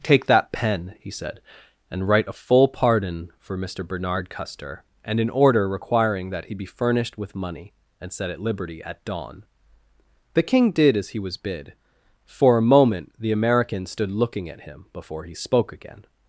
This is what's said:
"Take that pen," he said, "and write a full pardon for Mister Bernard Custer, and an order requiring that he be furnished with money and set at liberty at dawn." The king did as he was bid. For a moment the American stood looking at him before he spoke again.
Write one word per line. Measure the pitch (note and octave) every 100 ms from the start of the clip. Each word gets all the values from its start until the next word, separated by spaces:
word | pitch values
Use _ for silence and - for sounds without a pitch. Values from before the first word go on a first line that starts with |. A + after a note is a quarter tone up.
"Take | - C#3
that | - A#2 -
pen," | - A2+ F#2+ F2+ -
he | G2+
said, | - D2+ - _ - _ _ _
"and | F#2 F#2+
write | G#2+ G2+
a |
full | - - B2+ C3+
pardon | - B2 A2 F#2+ E2+ E2 _
for | -
Mister | F#2+ F#2 -
Bernard | F2 F#2 F#2 F#2 F#2
Custer, | - - - C#2+ D2 _ _
and | A2 A2
an | A2+
order | C3+ C#3 A#2 G2
requiring | F#2+ - A#2 A2 G2 F#2
that | F2+
he | -
be | G2
furnished | F#2+ _ A#2+ A#2+ A#2+ -
with | G2+
money | G2 F#2 D#2 F2+ _ _ _
and | F2+
set | - F#2
at | E2
liberty | A2 G2 F2 E2
at | - F2
dawn." | - F2+ A#1+ F2+ - _ _ _ _ _ _ _ _
The | -
king | - C4 A#3+
did | D#3+ D3 A2
as | -
he | A2
was | F#2+ F#2
bid. | G#2 E2+ C#2+ _ _ _ _ _
For | _ - C3+ A#2
a | A#2
moment | C#3 C3 F#2 - _
the | A2
American | G#2+ A2+ A#2+ A#2 G2 F#2
stood | - G2+
looking | G#2 A#2 G#2 E2+
at | C#2
him | - C#2 -
before | F#2 - D#2 E2
he |
spoke | D#2+ - B2 A2
again. | - - D2 _ _